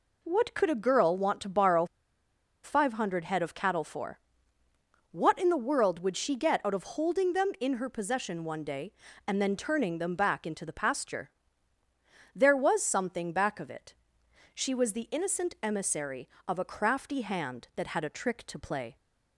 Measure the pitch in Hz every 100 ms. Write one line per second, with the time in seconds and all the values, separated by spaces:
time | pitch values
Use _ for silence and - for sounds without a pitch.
0 | _ _ 330 381 480 - 349 262 233 269
1 | 165 185 196 202 202 180 196 170 175 _
2 | _ _ _ _ _ _ - 285 285 220
3 | 214 180 160 190 165 - 196 175 151 -
4 | 107 - _ _ _ _ _ _ _ _
5 | _ 165 285 - 349 339 226 277 202 170
6 | 190 180 - 262 311 226 202 190 - -
7 | 330 349 370 349 392 392 262 247 254 -
8 | 190 254 - 170 160 156 151 139 180 _
9 | - - - 202 202 196 - 311 196 165
10 | 170 175 202 143 170 160 156 - 220 277
11 | - 127 - _ _ _ _ _ _ _
12 | _ - - 185 277 277 285 415 - 202
13 | 185 180 170 170 208 - 147 - - _
14 | _ _ _ _ _ - - 254 240 214
15 | 226 285 381 - 359 - 214 208 190 156
16 | 143 131 135 - - 180 180 - 214 269
17 | - 277 202 185 139 123 - - 170 175
18 | 151 - 247 226 - 147 - 147 117 -
19 | _ _ _